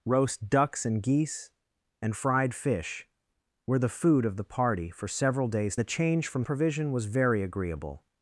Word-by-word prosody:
Roast 125 -3 +1
ducks 140 +1 +3
and 110 -3 -1
geese, 145 +5 0 0.5
and 110 -1 -2
fried 130 +1 +2
fish, - - -3 0.6
were 130 +3 +2
the 125 -1 +2
food 150 0 +4
of 110 -4 -1
the 105 - -5
party 105 -8 -1
for 105 +4 -9
several 130 +5 +1
days 105 -3 -1
the 120 - +2
change 165 +6 +1
from 130 -3 -2
provision 150 +1 0
was 120 -4 -2
very 120 -2 +2
agreeable. 85 -7 -6
125 Hz, 170 wpm, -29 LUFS, 105-135 Hz, 0.6 s, food